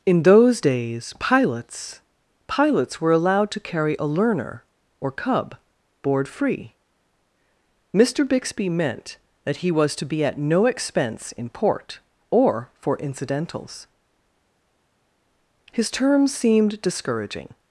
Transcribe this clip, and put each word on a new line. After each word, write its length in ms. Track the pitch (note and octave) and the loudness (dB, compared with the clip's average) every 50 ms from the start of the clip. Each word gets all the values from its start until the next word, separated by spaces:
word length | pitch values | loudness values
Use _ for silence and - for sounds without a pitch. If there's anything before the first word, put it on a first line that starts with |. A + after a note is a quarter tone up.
| _ | _
In 200 | G3 F3+ E3+ D3 | 2 2 4 6
those 380 | F#3 G3 A3 A#3+ B3 A#3+ - | 8 8 8 8 6 4 2
days 540 | - D3 B2+ B2 A#2 A#2 A#2 A#2 - - - - | 0 0 0 0 -4 -6 -8 -8 -10 -14 -10 -6
pilots 800 | - - C4 C4+ C4 E3 A#2+ A#2 - _ - - - - - - _ _ _ _ _ _ _ _ _ - | 0 2 2 4 4 2 -2 -4 -8 _ -14 -14 -14 -14 -16 -20 _ _ _ _ _ _ _ _ _ -6
pilots 540 | - - D4 D4+ C4+ D#3+ - - - - | 0 2 2 2 4 2 0 -2 -4 -4
were 100 | D#3+ D#3+ | 0 2
allowed 380 | E3 E3 E3+ F#3 F#3+ G3+ G#3+ G#3 | 2 2 2 2 2 2 0 -2
to 100 | - G#3 | -4 -12
carry 380 | _ - - D#3+ D#3 D3+ D#3 - | _ -6 -4 -2 -2 -2 -2 -2
a 60 | D3+ | -2
learner, 580 | D3 D3+ E3+ G#3+ A#3+ G#3+ D3 G#2+ - - A#2 _ _ _ _ _ _ _ _ | -2 0 0 0 0 0 -2 -4 -6 -10 -14 _ _ _ _ _ _ _ _
or 140 | - C3+ | -8 -8
"cub," 460 | - - - B3 B3 D3+ G#2 - - _ _ _ _ _ _ _ _ _ | -8 -6 -4 -2 -2 -2 -2 -4 -14 _ _ _ _ _ _ _ _ _
board 240 | - C#3 C#3 C3+ C#3 | -2 -2 0 0 -2
free. 500 | - - - C#4+ C4+ G3+ - - A2+ _ _ _ _ _ _ _ _ _ _ _ _ _ _ _ _ _ _ _ _ _ _ _ _ | -4 -4 -4 -2 -2 -2 -4 -8 -18 _ _ _ _ _ _ _ _ _ _ _ _ _ _ _ _ _ _ _ _ _ _ _ _
Mister 320 | - F#3 A#3+ B3 - - D4 | 4 4 4 4 4 -2 0
Bixby 460 | C4 C4+ B3+ - - - - G3+ F3+ | 2 0 -2 -2 -4 -6 -4 -4 -2
meant 480 | E3 E3+ E3+ C3+ G#2+ - _ - - _ _ _ _ _ _ | 0 0 -2 -2 -4 -6 _ -18 -20 _ _ _ _ _ _
that 140 | - C#3+ - | -8 -6 -2
he 120 | - F3+ | -2 0
was 240 | E3 D#3 D3+ D3 - | 2 2 2 0 0
to 100 | - D#3+ | -6 -6
be 180 | C3 D#3+ D#3 D3+ | -6 -2 -2 -2
at 140 | C3+ - - | -2 -2 -2
no 260 | D3 D3 D#3+ F3+ G#3+ | -2 2 2 4 2
expense 680 | B3+ A#3+ - - - _ F3+ C#3 A2+ A2 - - - | 2 0 -2 -10 -4 _ -2 -2 -2 -4 -8 -12 -16
in 180 | - - A#2+ A#2+ | -12 -10 -12 -10
port 500 | - - A3 G3 - - - - - - _ _ _ _ _ _ | -6 0 0 0 0 0 -6 -16 -20 -20 _ _ _ _ _ _
or 400 | - A#3 C4+ G#3+ G#2+ A2+ B2+ _ _ | 2 4 4 4 2 -2 -8 _ _
for 200 | _ - D#3 C3 | _ -4 -4 -4
incidentals. 920 | - - C#3 C3 - D3 A#2 C#3 C#3+ E3+ - - - - - - - - _ _ _ _ _ _ _ _ _ _ _ _ _ _ _ _ _ _ _ _ _ _ _ _ _ _ _ _ _ _ _ _ _ _ _ _ - | -2 -4 -10 -8 -8 -6 -4 -4 -4 -4 -6 -8 -12 -12 -14 -18 -20 -20 _ _ _ _ _ _ _ _ _ _ _ _ _ _ _ _ _ _ _ _ _ _ _ _ _ _ _ _ _ _ _ _ _ _ _ _ -6
His 180 | - - A3 - | -4 -4 -4 -2
terms 420 | - - C4 C#4 C#4+ C#4 C#4 C4+ | -2 0 2 4 4 4 4 2
seemed 480 | - - - A#3 A3 A3 G#3+ G#3 G#3+ G#3 | 0 0 2 4 4 6 4 2 0 -2
discouraging. 720 | - F#3 - - - - A#2+ A2+ G#2 G2+ - E2 C2+ - - _ _ _ | -4 -4 -4 -4 -6 -4 -4 -4 -4 -8 -10 -12 -14 -14 -20 _ _ _